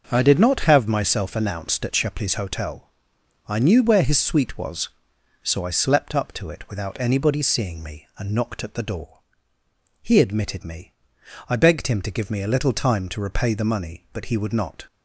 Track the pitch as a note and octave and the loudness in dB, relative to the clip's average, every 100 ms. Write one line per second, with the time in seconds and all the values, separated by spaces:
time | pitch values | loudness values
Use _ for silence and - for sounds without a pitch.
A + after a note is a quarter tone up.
0 | - B2 B2+ C#3+ A#3+ C#4 - C#3+ G#2+ G#2+ | 0 2 4 6 4 4 4 4 4 0
1 | G#2 A2 F#2+ A2+ G#2+ E2+ D#2+ - - - | 2 0 -2 -4 -4 -4 -2 -2 0 -4
2 | G#2 - G2+ - G2 - F#2 D2 _ _ | -4 -4 -2 -2 -2 -6 -6 -8 _ _
3 | _ _ _ _ - G#2+ C3+ A#3+ A3+ G#3 | _ _ _ _ -6 0 4 4 4 2
4 | A#2+ D3 - D#3+ B2+ - - - - _ | 4 4 4 2 -2 -6 -8 -6 -8 _
5 | _ _ _ _ - - F2+ - - C#3+ | _ _ _ _ -4 -4 0 0 2 0
6 | - D3 - - F2 D#2 - G2 G2 - | 0 -6 -6 -10 -10 -10 -12 -10 -10 -4
7 | A#2+ C3 D3+ D3 C#3 - F#2+ E2 D#2 D#2 | -2 2 0 2 2 2 0 -8 -12 -16
8 | _ - G2+ G#2+ A#2+ - A2 - G#2+ F2+ | _ -10 -4 -2 -4 -8 -8 -8 -6 -8
9 | D2+ _ _ _ _ _ _ _ _ _ | -10 _ _ _ _ _ _ _ _ _
10 | - A3+ G#2+ G#2+ G#2 F#2 E2+ E2 - _ | 2 4 4 0 -4 -8 -10 -14 -16 _
11 | _ _ - - - A#2+ E3 D#3+ - G#2 | _ _ -20 -20 -6 4 4 4 -2 -2
12 | G2+ G#2 G#2+ G#2 G2+ B2 C#3 - C3 G#2+ | -2 -6 -4 -4 -2 0 0 0 0 0
13 | F#2 - G2+ - A#2+ G#2+ A2 G#2+ E2 - | -2 -6 -2 0 0 0 -2 -2 -6 -12
14 | _ A2 - A2+ G#2 A2 E2+ - - _ | _ -12 -4 -4 -2 -4 -4 -10 -20 _